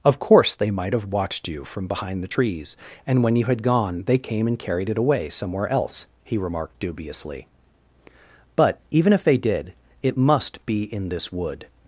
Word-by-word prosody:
"Of 145 -1 +5
course 215 +8 +7
they 105 - -1
might 95 -1 -3
have 105 -5 -2
watched 100 -3 -2
you 75 -5 -8
from 95 +8 -8
behind 95 -1 -5
the 95 - -7
trees, 95 - -2 0.3
and 130 -2 +3
when 115 0 +3
you 120 - +2
had 125 -3 0
gone 110 -8 0
they 125 +1 +4
came 115 -3 -3
and 120 0 -1
carried 95 +2 -3
it 110 - -2
away 135 +4 +1
somewhere 100 +1 -1
else," - - 0 0.2
he - - -5
remarked 85 -5 -5
dubiously; - - -3 1.1
"but - - +4
even 170 +7 +6
if 195 - +1
they 130 - +5
did, - - -2 0.3
it 130 -1 0
must 140 +2 +2
be 105 -3 -2
in 100 -4 -7
this 90 0 +2
wood. 90 -1 -7
105 Hz, 190 wpm, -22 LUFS, 95-125 Hz, 1.1 s, course